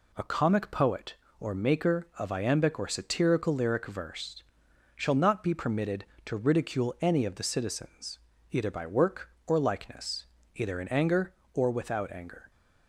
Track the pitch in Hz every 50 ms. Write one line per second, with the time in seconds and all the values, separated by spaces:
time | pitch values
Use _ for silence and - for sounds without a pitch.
0 | _ _ _ - - _ - - 147 165 196 208 - - - - 143 123 95 -
1 | - - - _ _ _ _ _ - 107 98 95 104 127 156 156 - 175 170 170
2 | 170 _ _ - 110 95 98 92 101 117 143 156 156 151 - - 101 - - -
3 | - _ - - 170 170 170 165 - 170 151 131 123 117 117 113 - - 101 95
4 | 85 80 - - - - - - - _ _ _ _ _ _ _ _ _ _ -
5 | - 151 139 135 165 202 214 190 - 175 170 - - 123 110 107 107 101 98 101
6 | - _ - - - - 117 107 110 139 156 165 - - - 135 120 120 - _
7 | 165 175 175 147 117 98 90 - - - - 139 120 101 - - - - _ _
8 | - - - _ - _ _ _ _ _ - 127 110 101 - 87 82 82 95 120
9 | 165 190 - - - - _ _ _ - 160 160 143 117 101 - - - - -
10 | - - - - - _ _ _ _ _ _ - 117 98 92 90 92 - 127 139
11 | 156 165 170 185 185 180 _ _ _ _ _ 147 127 123 117 120 110 - 117 107
12 | 101 80 90 90 87 87 - - - _ _ _ _ _ _ _ _